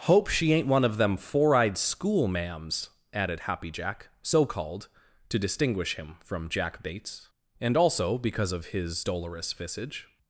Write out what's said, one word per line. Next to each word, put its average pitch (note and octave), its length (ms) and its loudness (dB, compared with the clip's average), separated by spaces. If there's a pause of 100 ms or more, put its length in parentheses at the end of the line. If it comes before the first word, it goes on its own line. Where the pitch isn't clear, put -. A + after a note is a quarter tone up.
"Hope G3+ 240 6
she D#3+ 220 2
ain't D#3 160 4
one C3+ 160 4
of A2 140 2
them G2+ 180 4
four D3 380 2
eyed A2+ 240 4
school F#3 500 0
ma'ams," E2+ 640 -4 (240)
added F2+ 280 -2
Happy F2 300 -6
Jack E2+ 380 -8 (140)
so D#3 240 4
called F2+ 420 -6 (400)
to A2+ 100 -2
distinguish G2 580 -2
him D#2+ 240 -12
from E2 280 -8
Jack E2+ 340 -4
Bates, - 460 -12 (320)
and A#2+ 160 0
also B2 400 2
because A2 340 -2
of F2 160 -6
his E2+ 380 -6
dolorous E2+ 540 -4
visage. - 560 -10 (200)